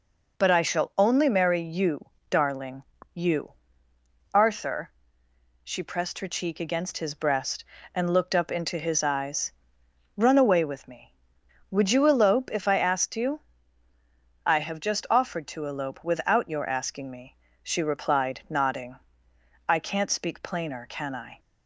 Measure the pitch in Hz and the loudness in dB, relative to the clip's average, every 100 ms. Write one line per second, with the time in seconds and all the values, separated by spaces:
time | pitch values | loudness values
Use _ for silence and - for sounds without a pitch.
0 | _ _ _ _ 190 175 165 165 147 - | _ _ _ _ 4 4 2 0 0 2
1 | 208 262 294 196 180 175 165 165 190 147 | 4 4 4 4 2 2 -2 0 0 0
2 | - _ _ 170 143 135 135 135 - _ | -8 _ _ 2 2 -2 -8 -12 -18 _
3 | - 170 175 151 - _ _ _ _ _ | -16 -2 0 0 -2 _ _ _ _ _
4 | _ _ _ 202 220 208 143 92 170 _ | _ _ _ 4 4 2 -6 -6 -8 _
5 | _ _ _ _ _ _ - - 175 175 | _ _ _ _ _ _ -10 -8 -6 -4
6 | 180 - 180 - 175 156 165 165 - - | -6 -6 -8 -4 -6 -6 -4 -4 -4 -6
7 | 156 143 151 135 - - - - - 185 | -8 -2 0 0 -2 -8 -12 -20 -8 -2
8 | 175 180 180 180 170 - 165 160 160 160 | 2 2 2 0 0 -4 -4 -4 -2 0
9 | 151 139 139 151 - _ _ _ _ _ | 0 -2 -4 -6 -8 _ _ _ _ _
10 | _ - 233 277 247 175 151 139 - 120 | _ 2 4 6 6 4 2 -4 -12 -20
11 | - _ _ _ _ _ _ 190 196 254 | -20 _ _ _ _ _ _ 0 4 4
12 | 294 269 202 233 254 208 - 196 175 185 | 4 6 6 4 0 -4 0 2 2 0
13 | - 226 247 302 _ _ _ _ _ _ | -4 -4 -4 -4 _ _ _ _ _ _
14 | _ _ _ _ - 156 147 160 208 208 | _ _ _ _ 2 2 0 -6 -2 -4
15 | - 240 254 170 143 160 147 139 135 131 | 2 2 2 -6 -8 -8 -6 -4 -6 -6
16 | 170 160 - 220 - 151 - 131 - - | -2 -2 2 2 2 -6 -2 -4 -4 -10
17 | 135 127 127 _ _ _ - - 151 143 | -12 -12 -18 _ _ _ -6 -2 -2 -2
18 | - 143 131 127 - 147 135 131 123 131 | 2 2 0 -6 -4 0 0 0 -10 -16
19 | _ _ _ _ _ _ - 165 - 202 | _ _ _ _ _ _ -2 0 0 -2
20 | 202 - 170 - - 175 160 127 120 - | -2 -2 -4 -8 -8 -6 -6 -8 -10 -8
21 | 143 127 117 - _ _ | -6 -6 -12 -20 _ _